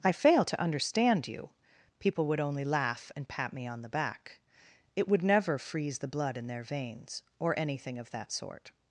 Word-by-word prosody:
I 190 - +7
fail 290 - +7
to - - -2
understand 170 - +3
you,' 110 - -9 0.5
people 170 -6 +1
would 155 0 +1
only 145 -1 -1
laugh 140 -5 0
and 140 -2 -8
pat - - -4
me 130 -3 -7
on 120 -1 -8
the 115 - -12
back. - - -4 0.6
It 200 +1 +1
would 200 -3 +4
never 195 -6 +5
freeze 145 -1 -4
the 140 - -5
blood 140 -2 -2
in 120 -1 -7
their 120 -1 -6
veins, 120 -2 -7 0.2
or 170 - +1
anything 135 -5 -3
of 120 -1 -11
that - - -8
sort. - - -7
145 Hz, 195 wpm, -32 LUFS, 125-170 Hz, 0.6 s, I